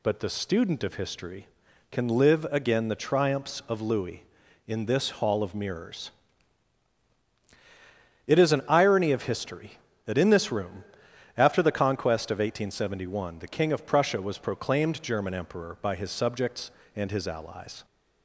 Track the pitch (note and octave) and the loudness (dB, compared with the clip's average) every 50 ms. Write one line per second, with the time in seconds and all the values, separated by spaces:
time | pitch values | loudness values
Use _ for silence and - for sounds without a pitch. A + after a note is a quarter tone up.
0 | _ A2 G#2 - - G2 - - - - F#3 A3 B3 F#3+ E3 B2 - F#2 - - | _ -2 -2 -2 -6 -6 -6 -6 -2 0 0 0 2 0 0 -2 -4 -6 -4 -6
1 | F#2+ - - - F#2+ E2+ F#2 G2 - _ _ _ _ _ _ _ _ _ - B2+ | -8 -8 -8 -12 -12 -12 -12 -14 -16 _ _ _ _ _ _ _ _ _ -4 -4
2 | B2 A#2+ A2+ A#2+ C3+ D3 D#3+ D#3 D#3 D3 C#3+ C#3+ C3 A#2+ A2+ A2+ A2+ A2 G#2 - | -2 0 2 4 6 6 4 4 0 -4 -4 -2 0 2 0 0 0 -2 -4 -4
3 | - - D3 C3+ C#3 C3+ C#3 C#3 C#3 - - - - - A#2 G#2+ A2 A2 A2+ G#2 | -4 -2 0 0 0 0 -2 -4 -6 -8 -12 -14 -8 -8 -6 -6 -2 -2 -2 -2
4 | F#2 F2 E2 D#2+ _ _ _ _ _ _ _ _ _ - A2+ A2+ A2 G#2 B2+ C3+ | -2 -6 -10 -14 _ _ _ _ _ _ _ _ _ -8 -6 -6 -2 -2 -2 -2
5 | - - - - A#2+ G#2+ G#2 G#2+ G#2 F#2 F#2+ G#2 G2+ G2 F2+ E2 E2+ G#2 - - | -2 -4 -4 -2 0 0 0 0 -2 -4 -4 -6 -6 -6 -6 -8 -10 -14 -14 -14
6 | - - _ _ _ _ _ _ _ _ _ _ _ _ _ _ _ _ _ _ | -16 -16 _ _ _ _ _ _ _ _ _ _ _ _ _ _ _ _ _ _
7 | _ _ _ _ _ _ _ _ _ _ - _ _ - - - - - _ _ | _ _ _ _ _ _ _ _ _ _ -20 _ _ -20 -20 -20 -20 -20 _ _
8 | _ _ _ _ _ - D3+ E3+ F3+ D3+ D3+ C3+ - - D3+ E3+ F#3 G3+ G3 F#3+ | _ _ _ _ _ 4 8 8 8 8 6 2 2 4 6 6 8 6 6 4
9 | F3+ D#3 C3+ A#2+ - - A#2 - - - F#2 E2+ - - - _ _ _ _ _ | 4 2 2 0 0 -4 -4 -4 -4 -10 -12 -14 -16 -18 -20 _ _ _ _ _
10 | _ - A2 C3 F3 G#3+ G#3+ G3 G#3 - B2 G#2 F2+ F2+ F#2 F#2+ - - - _ | _ 0 2 4 6 6 6 6 4 0 -4 -4 -4 -6 -12 -16 -18 -20 -20 _
11 | - _ _ - - _ _ - B2+ D3 - - E3 D#3 - - D3+ C3+ C3+ - | -20 _ _ -20 -20 _ _ 4 4 6 6 6 4 4 4 4 2 2 2 2
12 | - B2+ A#2 A2 - - A2 F#2+ G#2+ G#2+ - - G#2+ G2 - - G#2+ G2 G2+ F#2 | 2 2 2 2 0 -4 -2 0 0 -2 -2 -4 -6 -6 -4 -4 -4 -4 -4 -6
13 | F#2 F2+ F#2+ G#2 F#2 E2+ E2+ D#2+ F2 - - - D#3+ D#3 D3 - - - - C#3+ | -6 -6 -4 -6 -6 -6 -8 -12 -14 -10 -2 -2 0 0 0 -4 -2 2 2 2
14 | C#3 - - G2+ F#2+ G2+ G2 - - A2+ G2 - - - C3 D3 D#3 D#3+ D#3 - | 2 2 -4 -4 -4 -6 -8 -4 -6 -6 -6 -4 -2 0 0 2 0 0 -2 -6
15 | - - A#2 G#2+ G2+ F#2 F#2 F#2 F2 - - F2+ E2 E2+ D#2+ _ - G2+ F#2+ F2 | -6 -4 -4 -2 -2 -4 -6 -6 -8 -8 -10 -12 -12 -12 -12 _ -6 -6 -4 -4
16 | G2+ F#2 - - C3+ A#2+ B2 B2 B2+ A#2 - - - - _ _ _ _ _ G#2 | -6 -8 -4 -2 -2 -2 0 -2 -4 -4 -4 -8 -14 -14 _ _ _ _ _ -8
17 | G2+ F#2+ G#2 G2+ E2+ F2+ D#2+ D#2+ D#2 E2 F2+ F2+ F2+ - - - - _ _ _ | -6 -4 -4 -6 -6 -6 -8 -10 -12 -14 -16 -16 -16 -16 -18 -20 -20 _ _ _
18 | _ _ _ _ | _ _ _ _